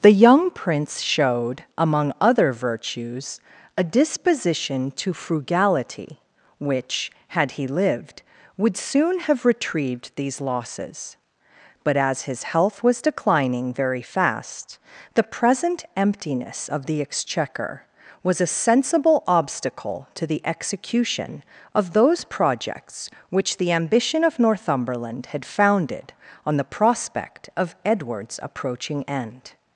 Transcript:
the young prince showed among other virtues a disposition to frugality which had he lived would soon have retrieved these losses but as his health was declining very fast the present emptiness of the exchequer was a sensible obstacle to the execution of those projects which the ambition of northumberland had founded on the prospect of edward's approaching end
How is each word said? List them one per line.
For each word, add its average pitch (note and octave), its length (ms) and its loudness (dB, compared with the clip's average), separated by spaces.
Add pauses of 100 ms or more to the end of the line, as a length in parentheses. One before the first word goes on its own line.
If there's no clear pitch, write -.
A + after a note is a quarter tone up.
the G#3 100 10
young A#3+ 380 8
prince D3+ 520 -4
showed B2 600 0 (140)
among D3+ 420 2
other G#3 340 4
virtues A#2+ 880 -6 (380)
a F#3 60 0
disposition E3+ 1120 0
to - 180 -4
frugality D#3+ 1040 -2 (400)
which - 540 -4 (180)
had D3 220 0
he C#3 160 -6
lived D3 560 -2 (340)
would G3 200 0
soon E4+ 420 0
have D4 260 0
retrieved C#3+ 720 0
these C#3 260 -6
losses - 760 -6 (680)
but C#3+ 140 2
as C3+ 260 0
his C3 200 -8
health F3 380 0
was A#3+ 220 2
declining B2+ 680 0
very B2+ 300 -2
fast - 760 -4 (340)
the A#3 80 4
present C4+ 640 0 (100)
emptiness G3+ 720 -2
of C#3 200 -6
the D#3 120 -2
exchequer - 840 -6 (400)
was F3+ 180 0
a F3 60 2
sensible C#4 800 2
obstacle C#3 880 -2
to - 100 -4
the D3 180 -4
execution - 1000 -4 (320)
of F#3 180 0
those C4+ 300 4
projects - 880 -4 (180)
which - 280 0
the F3 140 0
ambition E3+ 520 2
of E4 160 0
northumberland B2+ 880 0
had C#3+ 180 -6
founded G3+ 680 0 (300)
on D3+ 140 0
the C#3 60 0
prospect - 920 -2
of F3 200 -4 (100)
edward's A#2+ 560 -4
approaching C#3+ 640 -6
end B2+ 480 -8 (240)